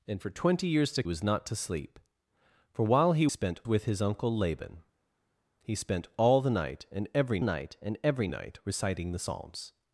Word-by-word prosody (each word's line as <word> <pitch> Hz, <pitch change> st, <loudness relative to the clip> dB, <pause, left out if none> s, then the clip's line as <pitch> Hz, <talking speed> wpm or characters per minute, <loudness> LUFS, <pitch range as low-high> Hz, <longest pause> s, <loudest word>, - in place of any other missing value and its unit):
And 105 Hz, -2 st, -5 dB
for -, -, -6 dB
twenty 180 Hz, +1 st, +2 dB
years 150 Hz, -4 st, +3 dB
to 130 Hz, -, +1 dB
was 85 Hz, +2 st, -4 dB
not 105 Hz, 0 st, +1 dB
to 115 Hz, -, -4 dB
sleep, 80 Hz, -9 st, -5 dB, 0.7 s
for 115 Hz, -, +1 dB
while 145 Hz, +10 st, +6 dB
he 155 Hz, -1 st, +4 dB
spent 95 Hz, -10 st, -3 dB
with 110 Hz, -1 st, +2 dB
his 110 Hz, -3 st, -1 dB
uncle 105 Hz, +3 st, 0 dB
Laban, 85 Hz, -2 st, -3 dB, 0.8 s
he 110 Hz, -, -4 dB
spent 95 Hz, -4 st, -3 dB
all 125 Hz, +4 st, +7 dB
the 135 Hz, -, +1 dB
night 95 Hz, -, -2 dB
and 100 Hz, +1 st, -5 dB
every 130 Hz, -9 st, +2 dB
night -, -, -2 dB
and 105 Hz, +1 st, -5 dB
every 135 Hz, -9 st, +2 dB
night -, -, -8 dB
reciting 95 Hz, -3 st, -2 dB
the 90 Hz, -, -5 dB
Psalms. -, -, -8 dB
110 Hz, 185 wpm, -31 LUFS, 95-130 Hz, 0.8 s, all